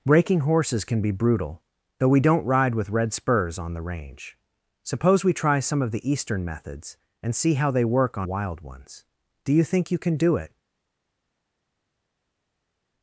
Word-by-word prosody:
"Breaking 170 +6 +5
horses 145 -7 +1
can 115 +3 -2
be 105 0 -1
brutal, 95 -6 -1 0.4
though 130 - +3
we 140 +1 +6
don't 155 +4 +3
ride 130 -1 +2
with 110 -3 -3
red 115 0 -1
spurs 105 -8 -1
on 85 -1 -8
the 80 - -9
Range. 80 -6 -11 0.5
Suppose 185 +3 +2
we 185 - +4
try 150 -4 +1
some 140 +2 -1
of 120 - -3
the 115 +4 -5
eastern 115 -9 -2
methods 75 -3 -11 0.2
and 120 +1 -4
see 165 +5 +2
how 145 0 0
they 125 -3 +1
work 125 0 +1
on 95 -1 -4
wild 95 -3 -5
ones. 70 -2 -18 0.4
Do 140 - -1
you 165 +2 +5
think 180 0 -1
you 175 - 0
can 165 -1 -1
do 165 +2 +3
it?" 80 -3 -9
120 Hz, 175 wpm, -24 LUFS, 95-150 Hz, 0.5 s, we